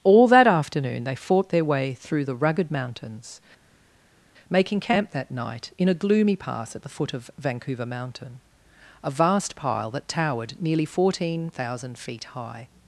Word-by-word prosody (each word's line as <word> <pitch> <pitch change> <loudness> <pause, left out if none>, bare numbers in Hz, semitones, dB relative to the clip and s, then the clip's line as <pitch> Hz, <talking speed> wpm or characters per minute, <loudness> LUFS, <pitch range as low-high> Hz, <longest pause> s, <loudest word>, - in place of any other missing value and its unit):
All 215 +6 +10
that 250 0 +10
afternoon 150 - +1
they 135 - -4
fought 190 +8 +1
their 170 -2 +2
way 135 -3 0
through 145 +3 -4
the 135 -1 -5
rugged 155 +5 0
mountains, 120 -4 -8 1.1
making 190 +2 +2
camp 205 -2 +1
that 135 -3 -6
night 115 -2 -8
in 185 0 +3
a 185 - +4
gloomy 205 +3 +3
pass 115 -10 -8
at - - -14
the 145 - -14
foot 145 0 -5
of 125 -3 -10
Vancouver 130 -3 -5
Mountain, 125 +1 -11 0.6
a - - -3
vast 165 +6 +2
pile 110 -6 -4
that 145 - -8
towered 145 -8 -3
nearly 160 -2 0
fourteen 170 -2 -1
thousand 125 -3 -8
feet 115 -2 -11
high. 115 -1 -13
145 Hz, 165 wpm, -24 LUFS, 125-180 Hz, 1.1 s, All